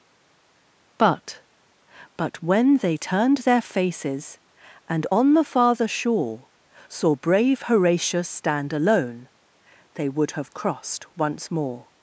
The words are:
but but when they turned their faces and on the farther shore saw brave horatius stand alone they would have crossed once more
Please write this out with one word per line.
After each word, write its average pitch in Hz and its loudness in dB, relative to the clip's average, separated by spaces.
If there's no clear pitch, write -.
but - 0
but - -6
when 240 4
they 170 0
turned 240 0
their 247 2
faces 165 -4
and 160 -2
on 262 4
the 320 4
farther 240 2
shore 131 -4
saw - 0
brave 208 0
horatius 175 0
stand 147 -4
alone 147 0
they 143 -4
would 143 -2
have - -10
crossed - -8
once 151 -4
more 131 -6